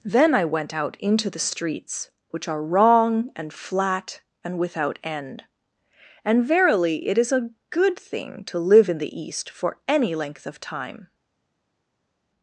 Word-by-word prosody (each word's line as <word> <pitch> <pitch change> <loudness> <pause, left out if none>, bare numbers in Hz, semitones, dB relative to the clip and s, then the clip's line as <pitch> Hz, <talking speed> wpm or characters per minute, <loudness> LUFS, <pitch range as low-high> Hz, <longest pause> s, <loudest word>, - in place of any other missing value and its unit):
Then 250 +9 +4
I 180 - +4
went 155 -1 -3
out 155 -2 -4
into 210 +1 +1
the 165 - -12
streets, 165 -1 -4 0.2
which 165 +2 -7
are 155 -2 -4
wrong 225 - +4
and 155 -1 -9
flat 190 +1 -3 0.2
and 175 +1 -6
without 170 -4 -3
end. 150 -4 -8 0.8
And 235 +3 +3
verily 210 - +3
it 195 - 0
is 240 +3 +3
a 245 -3 0 0.2
good 370 +2 +2
thing - - -10
to 175 - -5
live 200 +4 +8
in 170 -3 -1
the 150 - -7
East - - -7
for - - -5
any 270 - +2
length 150 -2 -7
of - - -11
time. - - -9
185 Hz, 155 wpm, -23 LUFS, 160-230 Hz, 0.8 s, live